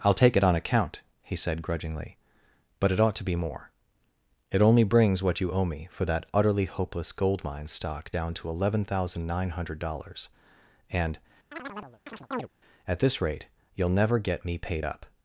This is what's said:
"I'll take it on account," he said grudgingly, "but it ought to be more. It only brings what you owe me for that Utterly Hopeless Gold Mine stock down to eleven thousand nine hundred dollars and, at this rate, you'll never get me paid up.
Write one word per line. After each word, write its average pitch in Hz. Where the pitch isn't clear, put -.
"I'll 101
take 123
it -
on 87
account," 87
he -
said 82
grudgingly, 80
"but 98
it 95
ought 110
to -
be 90
more. 82
It 98
only 113
brings 101
what 90
you 90
owe 95
me 80
for -
that 82
Utterly 101
Hopeless 87
Gold 95
Mine 73
stock 76
down 82
to -
eleven 98
thousand 90
nine 90
hundred 82
dollars -
and, 80
at 90
this 135
rate, 76
you'll 90
never 107
get 92
me 85
paid 78
up. 73